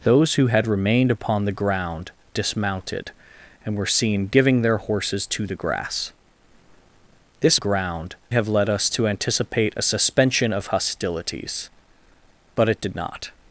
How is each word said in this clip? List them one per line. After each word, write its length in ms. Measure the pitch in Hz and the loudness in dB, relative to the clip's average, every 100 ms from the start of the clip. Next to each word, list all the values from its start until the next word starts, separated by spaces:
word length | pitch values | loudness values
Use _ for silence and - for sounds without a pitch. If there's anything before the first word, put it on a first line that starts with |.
Those 300 | - 131 160 | 6 4 4
who 140 | - 127 | 2 4
had 200 | 113 113 | 2 2
remained 440 | 101 98 120 127 | 2 2 4 2
upon 340 | 113 - 107 | 0 0 0
the 60 | 101 | 0
ground 600 | 98 101 95 90 82 82 _ _ | -2 -2 -2 -4 -8 -12 _ _
dismounted, 800 | - 101 110 101 95 - 92 - - - - - - - | -6 -4 -2 -2 -4 -6 -10 -10 -18 -20 -20 -20 -12 -6
and 100 | 104 | -4
were 100 | 95 | -2
seen 400 | - 110 101 98 | 0 0 0 4
giving 360 | 135 135 127 | 4 4 4
their 160 | 113 110 | 2 0
horses 480 | - 104 - 101 - | 0 -2 -2 -6 -4
to 180 | - 101 | -6 -4
the 100 | 92 | -4
grass. 560 | 82 52 - - - - _ _ _ - _ - _ _ _ _ _ _ | -4 -4 -4 -8 -8 -14 _ _ _ -20 _ -20 _ _ _ _ _ _
This 200 | 156 - | 2 2
ground 600 | 101 98 92 82 87 - _ | 0 0 -2 -6 -8 -12 _
have 140 | 120 107 | -2 2
led 220 | 107 101 | 2 2
us 180 | 101 - | 0 -2
to 180 | - 110 | 0 0
anticipate 680 | 101 - - - - 107 - | 0 -2 -2 -2 0 0 -2
a 60 | |
suspension 720 | - - - - 131 - 117 | -2 0 0 2 2 2 0
of 140 | 101 - | -2 -2
hostilities; 1040 | 98 - - 95 82 - 73 - - - _ _ _ _ _ _ _ _ - | -2 -2 -4 -4 -4 -6 -10 -10 -10 -12 _ _ _ _ _ _ _ _ 2
but 120 | 113 | 2
it 120 | 107 | 2
did 160 | 101 - | -2 -4
not. 360 | 87 - - _ - | -8 -8 -16 _ -20